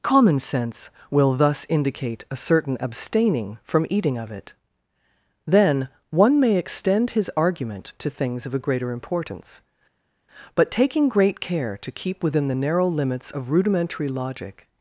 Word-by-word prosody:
"Common 225 - +6
sense 120 -4 -4 0.2
will 140 -2 +4
thus 145 +1 +2
indicate 140 -6 -2
a - - -4
certain 150 0 +1
abstaining 125 - -1
from 160 0 +1
eating 170 -10 0
of 115 -1 -9
it. 100 -2 -13 0.9
"Then 155 -8 +4 0.2
one 210 - +5
may 235 -8 +4
extend 200 +6 0
his 215 -4 0
argument 140 - -2
to 150 - -2
things 130 -3 -5
of 135 - -6
a 135 - -4
greater 125 -3 -1
importance, 160 +7 -7 0.9
but - - +3
taking 280 +4 +3
great 200 -5 +3
care 130 - -4
to 130 - -9
keep 185 +4 -7
within 150 -3 +1
the 130 - -1
narrow 160 +8 +1
limits 135 -6 -3
of 135 -3 -8
rudimentary 170 -3 +1
logic. 130 -6 -8
145 Hz, 150 wpm, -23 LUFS, 130-185 Hz, 0.9 s, Common